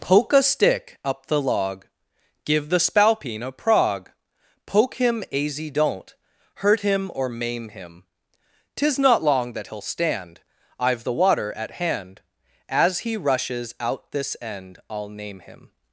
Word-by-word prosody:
'Poke 200 +9 +4
a 275 - +9
stick 480 - +3
up 135 0 -4
the 150 - +2
log, 95 -8 -2 0.6
give 150 0 0
the 180 +1 +3
spalpeen 205 - +3
a 130 - -5
prog; 220 +12 +1 0.6
Poke 215 +5 +2
him 235 -4 +1
aisy 150 +2 -3
don't 145 -9 -1 0.4
hurt 205 +2 +3
him 195 -2 0
or 135 -1 -2
maim 120 -1 -5
him, 90 -4 -15 0.7
'Tis 295 -2 +2
not 270 -4 +5
long 130 -6 +1
that - - -7
he'll 105 -1 -10
stand, 95 - -3 0.4
I've 125 -2 0
the - - -2
water 170 - +2
at 110 +1 -7
hand, 95 - -4 0.5
As 180 0 +2
he 230 -2 -3
rushes 125 - -2
out 120 +2 -4
this 140 -1 -2
end 95 -5 -10
I'll 105 -1 -7
name 105 -2 -11
him. - - -21
140 Hz, 150 wpm, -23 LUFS, -, 0.7 s, a